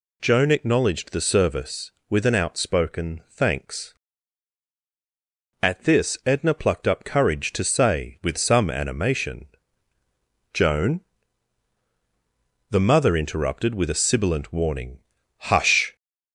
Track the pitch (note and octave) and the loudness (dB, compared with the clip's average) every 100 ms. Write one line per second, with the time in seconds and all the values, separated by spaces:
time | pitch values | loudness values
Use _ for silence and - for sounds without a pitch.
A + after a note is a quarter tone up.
0 | _ _ - A#2+ D3 D3 A2+ A#2+ A#2+ D#2+ | _ _ 2 2 4 2 2 2 2 -2
1 | - F2 - G#2 F2 C#2 C2+ - - _ | -6 -4 2 2 2 0 -8 -12 -14 _
2 | _ G#2 A#2+ A2+ E2 - - F2+ E2 - | _ 0 2 0 -2 -6 -2 0 0 -4
3 | E2 E2 _ - B2 C2+ - - - _ | -8 -8 _ -2 0 0 -6 -14 -14 _
4 | _ _ _ _ _ _ _ _ _ _ | _ _ _ _ _ _ _ _ _ _
5 | _ _ _ _ _ _ F#2 F#2+ - D3 | _ _ _ _ _ _ -2 0 2 2
6 | - - - C#3 D#3+ D3 G#2 F#2+ G#2+ F#2 | 2 -4 -2 0 0 0 -2 0 -2 -2
7 | - C#3+ A#2+ D2+ - - F#2+ - A#2+ D2+ | -2 0 2 0 -6 -6 -4 2 2 0
8 | B1 - F2 D#2 - A#2+ F#2 C2 C#2+ C2+ | -6 -6 -6 -4 2 2 2 -2 -6 -4
9 | G#2 C3+ - B1 - _ _ _ _ _ | -4 -2 -6 -10 -18 _ _ _ _ _
10 | _ _ _ _ _ - F2 D2+ G2 E3+ | _ _ _ _ _ 0 2 2 0 -2
11 | _ _ _ _ _ _ _ _ _ _ | _ _ _ _ _ _ _ _ _ _
12 | _ _ _ _ _ _ _ G2+ G2 D#3 | _ _ _ _ _ _ _ 0 4 4
13 | C3 E2 D2+ D#2+ C#2 C2+ A#2 A2 D#2+ D2+ | 4 0 -2 -2 -4 -2 -4 -2 -2 -2
14 | - A#2 G2 D#2 C#2+ E2 D#2+ C#2 B1 C2 | 0 2 2 -2 -4 -2 -2 -4 -10 -16
15 | _ _ _ _ - F2+ - - - _ | _ _ _ _ 0 2 2 0 -2 _
16 | _ _ _ | _ _ _